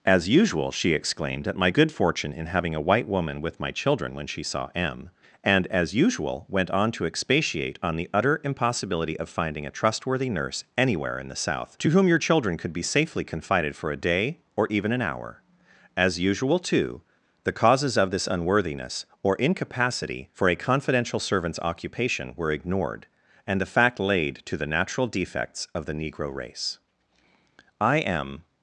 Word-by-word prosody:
As 95 -3 +5
usual, 65 - +4
she - - +2
exclaimed 70 +1 -2
at - - -3
my 90 -1 +5
good 155 - +5
fortune 85 - 0
in 80 +1 -8
having 85 -2 -1
a 75 - -2
white 95 +6 +3
woman 80 -7 -2
with - - -6
my - - -4
children 65 - 0
when 70 0 -9
she - - -7
saw 65 0 -4
M, 85 -8 -4 0.3
and, 95 -2 +5
as 90 -4 0
usual, - - +1
went 95 -2 0
on 105 +4 +2
to - - -4
expatiate 70 -4 +1
on 85 -2 -1
the 85 +2 -5
utter 135 +10 +3
impossibility 120 - -1
of - - -6
finding 75 -3 -4
a - - -9
trustworthy 130 - 0
nurse 70 - -3
anywhere 60 +1 +1
in 65 - -9
the 65 - -12
South, - - -3
to 160 - +2
whom 190 +2 +6
your 165 -2 +6
children 155 - +2
could 85 - -7
be 85 +1 -5
safely 150 - +1
confided 80 -2 -1
for - - -5
a 75 - -4
day 95 - 0 0.2
or 105 +1 +1
even 105 +2 +1
an 125 - 0
hour; 65 - -5 0.5
as 90 -1 +3
usual 130 - +2
too, - - 0 0.4
the - - -1
causes 135 -2 +4
of 95 0 +3
this 95 - 0
unworthiness 85 -8 -1 0.2
or 95 0 +2
incapacity 125 - -1
for 95 - +2
a 85 - +5
confidential 125 - +1
servant's 85 -6 -1
occupation 75 -6 -3
were 80 -2 -1
ignored, 90 +6 -4 0.4
and 95 -1 +1
the 95 - -3
fact 120 -1 +5
laid 90 -10 0
to - - -5
the 75 - -4
natural 95 - 0
defects 95 -5 -4
of - - -5
the 75 0 -5
negro 70 -2 -7
race. 70 - -5 1.0
I - - +5
am 70 0 -2
90 Hz, 180 wpm, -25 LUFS, 75-115 Hz, 1.0 s, whom